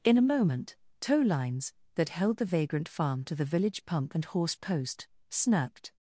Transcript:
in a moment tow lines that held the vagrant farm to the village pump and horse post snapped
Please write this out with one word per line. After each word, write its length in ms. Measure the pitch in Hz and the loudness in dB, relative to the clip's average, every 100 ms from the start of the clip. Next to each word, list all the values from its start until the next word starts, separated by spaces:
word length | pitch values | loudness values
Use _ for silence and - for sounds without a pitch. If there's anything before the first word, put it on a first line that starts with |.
in 140 | 226 240 | 6 6
a 60 | |
moment 560 | 254 285 185 127 - - - _ | 6 4 2 0 -6 -16 -20 _
tow 180 | - 302 | 0 2
lines 540 | 247 147 123 127 - _ - - | 4 2 0 -4 -8 _ -8 -2
that 120 | 160 | -2
held 300 | 170 202 233 | 0 0 0
the 80 | |
vagrant 440 | 208 170 151 151 160 | 0 0 0 -2 -4
farm 360 | - 151 131 | -2 -2 -2
to 100 | 131 | -4
the 100 | 151 | -4
village 400 | 143 170 208 - | -2 0 0 -4
pump 300 | - 165 135 | -4 -4 -2
and 100 | 160 | -4
horse 300 | - 180 170 | -4 -2 -2
post 540 | - - 165 127 - - - _ | -4 -4 -4 -4 -10 -18 -20 _
snapped 640 | - 254 196 120 - - _ _ | -4 2 2 0 -8 -20 _ _